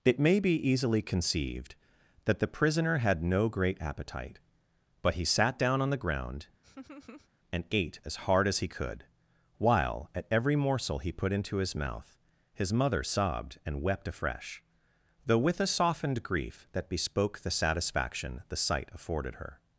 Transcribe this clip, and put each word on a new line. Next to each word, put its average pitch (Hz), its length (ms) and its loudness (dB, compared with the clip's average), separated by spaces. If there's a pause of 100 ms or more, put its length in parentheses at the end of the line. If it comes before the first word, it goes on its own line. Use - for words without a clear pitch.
It 123 160 6
may 170 220 6
be 185 160 4
easily 123 460 2
conceived 69 720 -2 (480)
that 107 140 2
the 110 100 0
prisoner 160 500 0
had 98 240 2
no 92 280 2
great 95 320 0
appetite, - 580 -8 (640)
but 85 140 2
he 82 100 -2
sat 117 320 2
down 135 240 2
on 135 80 0
the 139 80 0
ground, 67 480 -4 (1040)
and 120 200 -2
ate 95 340 0
as - 220 -8
hard 98 200 6
as 95 120 0
he 92 80 -2
could, 57 380 -8 (520)
while, 71 560 2
at - 160 -6
every 120 260 2
morsel 135 440 0
he 85 120 -4
put 98 220 -2
into 101 240 -2
his 95 180 -2
mouth, 64 440 -6 (340)
his 92 180 -2
mother 117 320 2
sobbed 67 640 -2
and 73 160 -4
wept 95 260 -2
afresh, - 560 -6 (640)
though 117 140 6
with 160 200 2
a 196 60 2
softened 156 580 0
grief 71 500 -4
that 87 160 -4
bespoke 101 500 0
the 87 120 -4
satisfaction 73 1000 -2
the 73 80 -6
sight - 360 -2
afforded 71 440 -4
her. - 240 -16 (180)